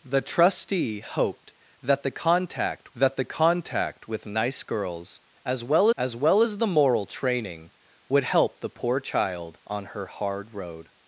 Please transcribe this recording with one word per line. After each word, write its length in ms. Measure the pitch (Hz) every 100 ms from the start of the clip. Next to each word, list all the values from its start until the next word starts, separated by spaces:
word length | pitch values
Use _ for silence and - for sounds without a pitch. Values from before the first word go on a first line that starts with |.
The 180 | 131 135
trustee 800 | 131 - 175 190 - 190 131 104
hoped 520 | - - 110 92 - _ _ _
that 200 | 123 139
the 100 | 139
contact 800 | - 165 175 180 - 98 80 -
that 200 | 117 135
the 100 | -
contact 840 | 127 - 165 175 - 113 85 - -
with 180 | 110 107
nice 360 | 107 120 135
girls, 580 | - 110 95 85 87 - _ _
as 200 | 131 131
well 260 | 120 156 214 -
as 200 | 127 117
well 260 | 147 202
as 160 | 226 208
the 100 | 220
moral 380 | 165 139 117
training, 680 | 98 - 131 123 107 82 82 _ _ _ _
would 140 | 139
help 380 | 127 180 120 -
the 100 | 110
poor 280 | - 120 135
child 600 | - 127 101 90 85 101 -
on 200 | 104 95
her 200 | 104 92
hard 460 | - 101 98 107
road. 360 | 107 90 82 80 _